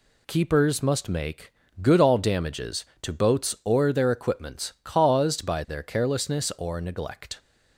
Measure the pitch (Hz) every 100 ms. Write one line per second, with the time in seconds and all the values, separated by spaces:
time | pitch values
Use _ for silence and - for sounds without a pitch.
0 | _ _ - 160 170 151 147 147 135 143
1 | - 87 76 - - _ _ - 90 170
2 | 139 120 101 95 78 71 58 - - _
3 | - 80 104 135 - - 104 123 143 135
4 | 127 120 - - 76 65 - _ - 165
5 | 156 131 151 147 - 80 76 73 - -
6 | 123 139 - 147 - - 85 85 87 87
7 | 80 - - - _ _ _